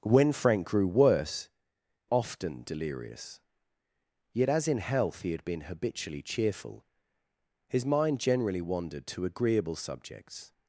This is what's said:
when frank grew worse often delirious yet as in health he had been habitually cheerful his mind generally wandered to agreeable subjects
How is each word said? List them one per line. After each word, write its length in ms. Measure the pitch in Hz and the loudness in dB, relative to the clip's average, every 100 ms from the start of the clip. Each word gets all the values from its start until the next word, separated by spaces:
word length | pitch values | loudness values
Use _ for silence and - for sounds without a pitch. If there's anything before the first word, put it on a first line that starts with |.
when 300 | 107 127 147 | 6 6 6
frank 320 | 139 127 107 | 4 4 4
grew 220 | 85 104 95 | 2 2 2
worse 640 | 101 135 85 76 - - _ _ _ _ _ _ | 6 6 6 0 -8 -12 _ _ _ _ _ _
often 540 | 123 110 - 87 65 | -2 -2 -6 -8 -8
delirious 800 | - 78 78 65 57 58 - - _ _ _ _ _ _ _ _ _ | -10 -6 -6 -6 -10 -14 -18 -20 _ _ _ _ _ _ _ _ _
yet 160 | 117 127 | 0 2
as 200 | 156 156 | 2 0
in 80 | 127 | -2
health 460 | 95 135 92 - | 0 0 0 -2
he 100 | 90 | -6
had 100 | 82 | -4
been 240 | - 85 76 | -6 -8 -8
habitually 560 | 85 - - - 73 | -6 -6 -6 -8 -8
cheerful 640 | - - 110 95 - 52 _ _ _ _ _ _ _ _ _ | -6 -2 0 -2 -12 -16 _ _ _ _ _ _ _ _ _
his 180 | 127 | -2
mind 360 | 127 147 156 139 | 0 2 2 0
generally 400 | - 127 110 90 | 2 2 2 -2
wandered 460 | 85 90 85 76 - | -2 -4 -4 -8 -10
to 180 | - | -4
agreeable 500 | 90 - 117 110 82 | -4 0 2 2 0
subjects 760 | 80 - 64 - 52 - - - _ | -8 -8 -10 -12 -18 -16 -20 -20 _